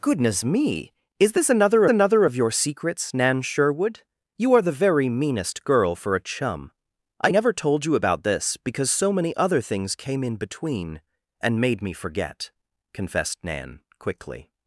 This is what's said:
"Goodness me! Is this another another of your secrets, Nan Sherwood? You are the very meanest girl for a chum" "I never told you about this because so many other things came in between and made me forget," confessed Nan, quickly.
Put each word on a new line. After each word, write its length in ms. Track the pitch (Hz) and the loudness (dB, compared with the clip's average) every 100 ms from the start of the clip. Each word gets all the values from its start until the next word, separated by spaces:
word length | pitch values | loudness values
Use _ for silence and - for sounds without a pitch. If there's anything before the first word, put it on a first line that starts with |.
"Goodness 420 | 285 214 117 95 | 0 0 0 0
me! 500 | 117 208 285 82 - _ _ _ | -2 0 0 -4 -10 _ _ _
Is 140 | 208 | 2
this 140 | 349 320 | 2 2
another 380 | 233 202 226 202 | 4 4 6 6
another 380 | 220 196 220 | 6 6 6
of 100 | 170 | 4
your 160 | 123 113 | 2 0
secrets, 640 | - 147 143 165 - - | 0 -4 -4 -6 -6 -6
Nan 300 | 127 127 131 | 2 2 2
Sherwood? 600 | 127 - 147 147 208 220 _ _ _ - | -2 0 0 2 -4 -4 _ _ _ -4
You 160 | 247 | 4
are 80 | 247 | 4
the 100 | 175 | 4
very 380 | 139 196 151 131 | 2 2 4 2
meanest 560 | 120 147 117 87 - - | 0 -2 -2 -4 -8 0
girl 300 | 131 92 87 | 2 2 -2
for 200 | 101 95 | -2 -2
a 40 | |
chum" 500 | - - 135 80 69 _ _ _ _ _ | -4 -6 -6 -6 -12 _ _ _ _ _
"I 100 | - | 0
never 240 | 190 233 | 2 0
told 320 | - 151 151 | 0 0 0
you 120 | 151 131 | 0 0
about 260 | 95 87 | 2 0
this 340 | 104 92 - - | 0 -2 -4 -6
because 320 | - 127 135 | -8 -4 -2
so 240 | - 196 | 0 0
many 240 | 190 170 - | 0 -2 -2
other 240 | 185 160 | 0 0
things 360 | - 98 95 - | -2 -4 -4 -8
came 260 | - 135 | -6 -6
in 140 | 127 110 | -4 -6
between 640 | 104 - 165 117 82 78 _ _ _ _ | -8 -8 -6 -4 -6 -10 _ _ _ _
and 200 | 117 113 | -2 0
made 220 | 127 110 | 0 -2
me 100 | 101 | -6
forget," 600 | 82 92 78 78 67 - _ _ _ _ | -8 -8 -6 -8 -10 -18 _ _ _ _
confessed 460 | - 95 85 78 - | -10 -6 -4 -4 -8
Nan, 380 | 90 73 65 - _ _ | -8 -10 -10 -18 _ _
quickly. 540 | - - - 60 - _ | -8 -8 -12 -16 -16 _